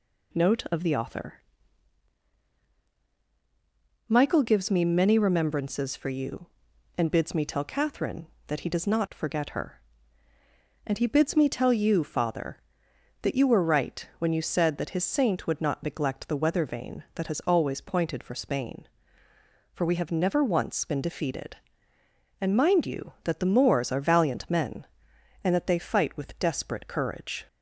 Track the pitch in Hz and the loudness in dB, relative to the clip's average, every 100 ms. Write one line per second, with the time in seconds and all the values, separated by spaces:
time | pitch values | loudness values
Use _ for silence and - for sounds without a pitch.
0 | _ _ _ 170 175 226 - 160 175 131 | _ _ _ 0 2 2 -2 -2 0 0
1 | 117 - - - _ _ _ _ _ _ | -2 -8 -10 -16 _ _ _ _ _ _
2 | _ _ _ _ _ _ _ _ _ _ | _ _ _ _ _ _ _ _ _ _
3 | _ _ _ _ _ _ _ _ _ _ | _ _ _ _ _ _ _ _ _ _
4 | _ 226 269 320 240 208 - 185 170 170 | _ 4 4 4 4 0 2 2 2 4
5 | 196 220 208 175 156 143 139 - 135 - | 4 4 4 2 0 -2 -4 -6 -6 -6
6 | 139 131 131 - 175 _ _ _ _ - | -6 -6 -6 -8 -14 _ _ _ _ -2
7 | 165 170 160 165 147 143 143 - 302 - | 2 2 0 -2 -2 -4 -4 -4 -4 -2
8 | 135 - - _ - 147 165 170 196 220 | -6 -6 -12 _ -8 -6 -2 -2 0 -2
9 | 214 - 143 151 147 - - - _ _ | -2 -6 -6 -6 -6 -8 -8 -12 _ _
10 | _ _ _ _ _ _ _ _ - 208 | _ _ _ _ _ _ _ _ -6 -2
11 | 233 285 294 302 294 - 254 226 208 196 | 2 4 4 4 2 2 2 2 2 2
12 | 147 - 117 - - - _ _ _ _ | 2 -2 -2 -4 -12 -12 _ _ _ _
13 | _ _ - - 269 220 165 151 - - | _ _ -4 2 4 4 4 2 0 -10
14 | - _ 165 160 - - 165 143 151 185 | -18 _ -2 0 -2 0 0 0 -6 -4
15 | - - 247 185 - 156 156 - 151 - | -4 0 0 0 -2 -2 -2 -2 -6 -2
16 | 143 131 - 143 156 175 156 120 - - | -4 -4 -6 0 0 0 -2 -4 -8 -12
17 | - - 165 151 - 175 143 135 - 180 | -12 -8 -6 -4 2 2 2 -2 -4 -2
18 | 170 123 - 123 - 139 123 - - _ | -2 -6 -8 -12 -6 -6 -6 -10 -16 _
19 | _ _ _ _ _ _ _ - 170 175 | _ _ _ _ _ _ _ -4 0 0
20 | 170 165 185 294 269 165 - - - 139 | 0 0 2 2 2 0 0 -6 -4 -2
21 | 160 - 135 - - - _ _ _ _ | -2 -4 -6 -6 -12 -16 _ _ _ _
22 | _ _ _ _ 190 208 311 381 - - | _ _ _ _ 0 2 4 2 0 -8
23 | - - - 160 180 214 269 135 123 135 | -10 -6 -6 -2 2 4 4 4 2 -2
24 | 143 170 156 123 - 170 143 - - _ | 4 4 4 -2 -2 -2 -2 -8 -16 _
25 | _ _ _ - 190 175 - 175 - 214 | _ _ _ -4 0 0 2 -2 0 0
26 | 165 - 139 - 170 - - 110 - - | 0 -4 -12 -2 -2 -2 -8 -10 -6 -4
27 | 127 - - - - _ | -4 -6 -10 -12 -12 _